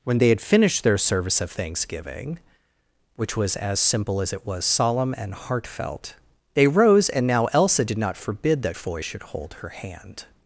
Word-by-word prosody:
When 125 -1 -1
they 120 -1 +5
had 115 -3 +3
finished 210 -4 +3
their 110 -4 +3
service 95 -1 +1
of 85 - -6
thanksgiving, 110 - -7 0.8
which 110 -1 -6
was 100 -4 -1
as 100 -1 -3
simple 105 -4 +1
as 95 -1 -3
it 100 - -10
was 90 -3 -5
solemn 125 +7 +1
and 110 -6 -10
heartfelt, 125 +3 -8 0.4
they 140 -1 +6
rose, 205 +4 +6
and 130 -2 -1
now 120 -2 +2
Elsa 185 -8 +4
did 110 0 -5
not 110 - -3
forbid 135 +7 -2
that - - -4
Foy 85 -4 -8
should - - -9
hold - - -12
her - - -13
hand. - - -15
115 Hz, 185 wpm, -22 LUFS, 100-135 Hz, 0.8 s, they